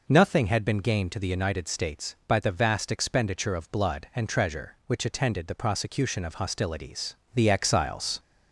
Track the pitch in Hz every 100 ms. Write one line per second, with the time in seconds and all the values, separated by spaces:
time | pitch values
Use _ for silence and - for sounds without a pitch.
0 | - 143 196 165 101 113 107 107 107 107
1 | 92 - 92 92 95 98 85 - 85 71
2 | - - - 113 107 87 113 104 - 113
3 | - 131 107 92 107 87 - 107 95 73
4 | - - 110 - 92 76 - _ - 123
5 | 117 - 131 90 82 90 113 98 - -
6 | 131 - 85 - 95 - 95 80 65 -
7 | - - _ 123 110 98 - 98 73 -
8 | - - _ _ _